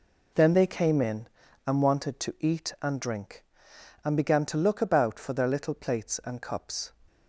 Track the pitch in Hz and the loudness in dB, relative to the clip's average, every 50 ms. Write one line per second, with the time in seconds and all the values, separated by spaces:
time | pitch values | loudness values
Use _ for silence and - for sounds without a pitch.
0 | _ _ _ _ _ _ _ - 160 160 170 185 185 185 - - 180 160 156 143 | _ _ _ _ _ _ _ 4 6 6 6 4 4 4 2 0 2 2 2 2
1 | 123 110 110 110 113 - _ _ - _ _ _ _ 135 135 139 139 135 139 139 | 2 0 -2 -6 -8 -14 _ _ -20 _ _ _ _ -2 0 4 4 4 2 2
2 | - 147 120 _ - - - _ - 156 165 160 _ - - _ - 143 139 127 | -2 -6 -8 _ -8 -8 -6 _ -2 -2 -2 -2 _ -12 -10 _ -6 -4 -4 -4
3 | - 123 110 104 98 _ - - _ _ _ _ _ - - - - - - _ | -4 -6 -6 -6 -8 _ -18 -20 _ _ _ _ _ -20 -20 -20 -20 -20 -20 _
4 | _ 151 151 151 147 - 156 147 147 - - 151 165 208 208 - - 196 170 147 | _ -2 0 0 2 2 2 2 2 0 -2 0 0 0 0 0 0 2 4 4
5 | 123 110 107 - - - 127 131 127 127 135 143 - - 147 _ - - 127 113 | 4 2 -2 -8 -8 -6 -2 0 0 0 0 -2 -4 -6 -8 _ -4 -4 -4 -4
6 | 107 - - - - 127 123 120 - - 117 - _ - - - - - _ _ | -4 -8 -10 -10 -8 -10 -10 -10 -8 -8 -8 -8 _ -10 -12 -12 -12 -12 _ _
7 | - - _ _ _ | -20 -20 _ _ _